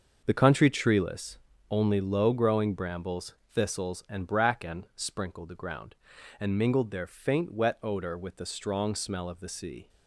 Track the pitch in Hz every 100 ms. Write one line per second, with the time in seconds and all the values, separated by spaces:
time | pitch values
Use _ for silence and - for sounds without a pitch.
0 | _ _ - - 131 139 147 - 117 104
1 | 82 82 - - _ _ _ 104 107 101
2 | 95 101 110 123 113 107 107 92 90 87
3 | 90 90 - _ _ - 104 - 90 90
4 | - 101 90 104 117 123 85 85 107 -
5 | - - 92 - 87 90 92 76 55 _
6 | _ - - - 104 98 117 131 110 95
7 | 87 - - 147 175 107 113 - 113 101
8 | 87 85 90 - 90 - 107 98 104 104
9 | - 95 87 87 90 - 87 60 - _